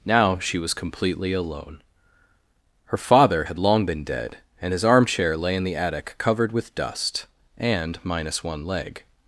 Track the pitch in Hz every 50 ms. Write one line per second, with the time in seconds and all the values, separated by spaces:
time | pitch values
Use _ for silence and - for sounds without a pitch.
0 | _ 104 110 117 107 95 92 90 - - - 90 82 82 - - - 82 - -
1 | 95 92 87 80 95 92 92 92 87 80 76 71 - - 78 - _ _ _ _
2 | _ _ _ _ _ _ _ _ _ _ _ _ _ _ _ _ _ - - -
3 | - - 120 135 143 104 90 80 76 - 85 82 95 101 107 110 101 87 80 76
4 | 73 - 65 60 58 - - - _ _ _ _ - 92 92 87 107 113 123 127
5 | 123 - - - 90 82 80 80 87 90 92 95 92 92 87 76 90 85 78 73
6 | - - - _ - 113 110 110 117 110 113 117 - - _ - 71 - - -
7 | - - - - - _ _ _ _ _ _ - 117 120 110 87 80 80 85 -
8 | - 90 87 82 78 78 - - - 85 78 73 73 87 95 85 - - - -
9 | _ _ _ _ _